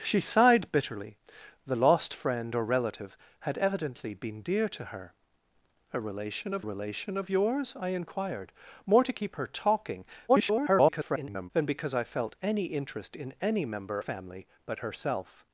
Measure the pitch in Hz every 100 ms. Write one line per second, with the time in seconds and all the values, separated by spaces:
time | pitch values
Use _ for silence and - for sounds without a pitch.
0 | - 202 - - 247 233 170 147 - 107
1 | 107 104 - - - _ - 120 131 170
2 | - - 135 120 117 117 110 127 117 -
3 | 101 - - _ - 139 196 196 151 123
4 | 113 98 113 107 107 202 214 - 113 98
5 | 92 _ _ _ _ _ _ _ _ 131
6 | 107 101 104 - 196 190 185 98 104 104
7 | - 196 185 190 208 269 269 262 185 185
8 | 170 - 196 113 95 _ - - - 220
9 | 254 - 208 - 127 - 208 214 - 92
10 | - - - 185 - 220 285 190 147 -
11 | - - 131 98 90 170 147 143 147 123
12 | 117 139 113 - 196 214 180 147 139 110
13 | 98 156 135 - 202 214 135 104 98 104
14 | - 104 92 92 - _ - 110 113 -
15 | 151 113 92 - _